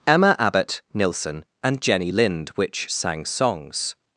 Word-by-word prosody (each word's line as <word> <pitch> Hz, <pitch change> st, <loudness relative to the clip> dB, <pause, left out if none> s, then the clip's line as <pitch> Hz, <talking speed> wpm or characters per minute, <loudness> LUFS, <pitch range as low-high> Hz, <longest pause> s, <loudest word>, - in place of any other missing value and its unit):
Emma 190 Hz, +7 st, +7 dB
Abbott, 95 Hz, -1 st, +1 dB
Nilsson, 85 Hz, -6 st, -2 dB, 0.2 s
and 130 Hz, +1 st, 0 dB
Jenny 90 Hz, -6 st, +2 dB
Lind 90 Hz, -7 st, +1 dB
which -, -, -3 dB
sang 80 Hz, -2 st, -2 dB
songs. -, -, -2 dB
95 Hz, 130 wpm, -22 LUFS, 80-130 Hz, 0.2 s, Emma